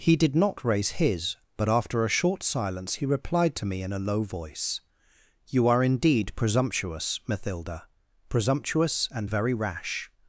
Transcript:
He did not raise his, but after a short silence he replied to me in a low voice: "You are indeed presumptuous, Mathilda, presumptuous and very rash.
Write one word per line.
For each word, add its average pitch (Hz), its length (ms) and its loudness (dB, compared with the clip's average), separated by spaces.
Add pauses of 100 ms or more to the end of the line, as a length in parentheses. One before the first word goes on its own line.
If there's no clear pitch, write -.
He 165 140 6
did 147 200 2
not 190 300 0
raise 104 280 2
his, 104 420 0 (220)
but 107 120 0
after 113 340 0
a 113 60 0
short 180 320 0
silence 95 540 0
he 143 100 -6
replied 160 520 0
to 107 100 -4
me 92 160 -4
in 95 100 -4
a 98 60 -4
low 104 240 0
voice: 85 580 -4 (680)
"You 123 200 2
are 120 160 4
indeed 127 520 2
presumptuous, 104 920 -2
Mathilda, 87 560 -6 (440)
presumptuous 139 840 0
and 104 180 -4
very 107 300 0
rash. 104 560 -6 (180)